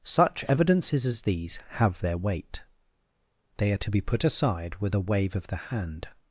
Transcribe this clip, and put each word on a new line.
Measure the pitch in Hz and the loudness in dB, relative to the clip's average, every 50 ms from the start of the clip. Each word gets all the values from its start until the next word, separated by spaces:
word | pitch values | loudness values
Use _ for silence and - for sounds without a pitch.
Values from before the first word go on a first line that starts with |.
| - | -4
Such | - - 160 175 - - - - | 0 4 4 4 4 2 -6 0
evidences | - 139 143 170 170 185 185 - - 151 135 117 | 0 2 4 4 4 4 2 2 0 0 0 0
as | 127 117 - | 0 -2 0
these | - 104 92 85 85 82 - - - - | 0 0 -2 -2 -2 -4 -6 -6 -8 -14
have | - - 117 101 90 - | 0 2 2 2 2 0
their | - 87 87 | -2 -2 -2
weight; | 87 90 104 95 76 - _ - - - _ _ _ _ _ _ _ _ _ _ _ _ _ _ _ _ _ _ | 0 -2 -2 -2 -4 -6 _ -12 -12 -12 _ _ _ _ _ _ _ _ _ _ _ _ _ _ _ _ _ _
they | - 104 101 | -2 0 0
are | 101 | 0
to | - - 107 | 0 -2 0
be | 101 101 | 0 0
put | - - - - - | 2 2 0 2 2
aside | 156 - - 156 123 92 82 82 87 - | 2 2 2 2 0 -2 -2 -6 -10 -6
with | - 104 101 95 | -4 -2 0 0
a | 101 | 0
wave | 92 95 107 101 98 95 - | 0 2 0 0 0 0 -2
of | 98 - | -6 -6
the | - 95 - - - | -4 -8 -8 -6 -6
hand. | 123 110 92 82 78 80 - - - _ _ _ | -6 -6 -4 -6 -8 -10 -12 -14 -14 _ _ _